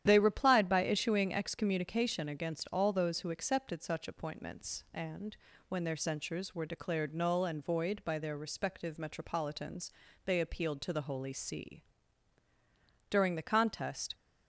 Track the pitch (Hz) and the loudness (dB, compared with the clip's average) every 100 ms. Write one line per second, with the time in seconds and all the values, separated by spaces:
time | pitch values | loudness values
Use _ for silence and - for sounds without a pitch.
0 | - 208 208 - 269 247 185 185 - 202 | 10 8 8 6 6 8 6 4 4 2
1 | - 208 190 - - - 208 185 175 226 | 2 2 2 0 -4 -2 0 2 0 0
2 | 240 - 147 143 165 156 - 180 202 190 | 0 -2 -4 -4 -6 -6 -4 2 2 4
3 | 175 165 170 165 - 269 - 160 - 160 | 0 0 -4 -6 0 -2 -2 -8 -4 -4
4 | - - 160 - 85 - - - - 175 | -4 -8 -10 -8 -10 -10 -10 -12 -10 -8
5 | 160 160 208 - - - _ 185 170 156 | -8 -6 -10 -12 -20 -20 _ -4 -2 -2
6 | - 151 - 165 190 175 160 170 - 160 | -2 -4 -4 -6 -6 -8 -6 -6 -2 -2
7 | 151 156 175 180 180 156 143 170 170 208 | -2 0 2 2 0 -2 -2 0 0 -2
8 | - 156 151 147 151 - 190 - 170 160 | -4 -4 -4 -6 -6 -2 -4 -2 -8 -6
9 | 156 - - 170 147 - 147 175 - - | -8 -8 -4 -2 -2 -4 -8 -8 -10 -14
10 | - - - 180 160 - 160 143 - 151 | -20 -10 0 2 2 0 -2 -2 -2 -4
11 | 139 135 135 131 - 156 - 151 _ _ | -2 -4 -4 -6 -8 -8 -10 -16 _ _
12 | _ _ _ _ _ _ _ _ _ _ | _ _ _ _ _ _ _ _ _ _
13 | _ 202 185 165 - 220 226 - 135 139 | _ 4 4 0 2 2 2 0 -6 -6
14 | - - _ _ | -10 -12 _ _